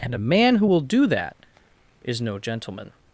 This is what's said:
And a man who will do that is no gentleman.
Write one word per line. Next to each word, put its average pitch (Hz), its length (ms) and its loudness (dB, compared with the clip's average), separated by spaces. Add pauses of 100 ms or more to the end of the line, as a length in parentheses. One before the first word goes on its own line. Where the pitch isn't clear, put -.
And 120 140 -6
a 117 40 -4
man 202 360 4
who 208 100 2
will 185 160 4
do 214 280 2
that 92 280 -2 (640)
is 120 200 -6
no 104 180 -4
gentleman. 107 500 -8 (240)